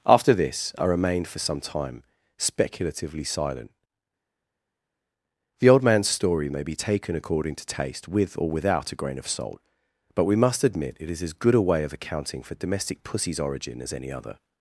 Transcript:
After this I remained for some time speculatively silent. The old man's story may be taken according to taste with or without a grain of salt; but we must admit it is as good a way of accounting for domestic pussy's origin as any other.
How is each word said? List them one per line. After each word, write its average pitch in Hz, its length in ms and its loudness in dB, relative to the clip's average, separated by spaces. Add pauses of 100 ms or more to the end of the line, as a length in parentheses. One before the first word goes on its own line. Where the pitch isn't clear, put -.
After 123 280 6
this 80 460 -2
I 80 60 0
remained 90 420 2
for - 120 -12
some 73 220 -4
time 65 420 -6 (340)
speculatively 78 840 -4
silent. 69 460 -4 (1900)
The 127 100 10
old 131 120 10
man's 110 260 4
story 82 400 0
may 71 140 -4
be 78 140 -6
taken 101 400 -2
according 78 400 -2
to - 100 -16
taste - 420 -6
with 95 300 0
or 82 100 0
without 80 440 -2
a - 40 -10
grain 67 220 -6
of 64 100 -10
salt; 50 320 -8 (540)
but 85 120 2
we 101 100 4
must 120 280 2
admit 82 360 -2
it 80 100 -8
is 87 140 -6
as 80 100 -6
good 120 220 4
a 113 60 6
way 87 200 2
of 71 100 -4
accounting 71 520 -8
for - 100 -12
domestic - 480 -6
pussy's 85 380 -4
origin 67 420 -6
as 64 100 -8
any 65 200 -8
other. 60 260 -10 (240)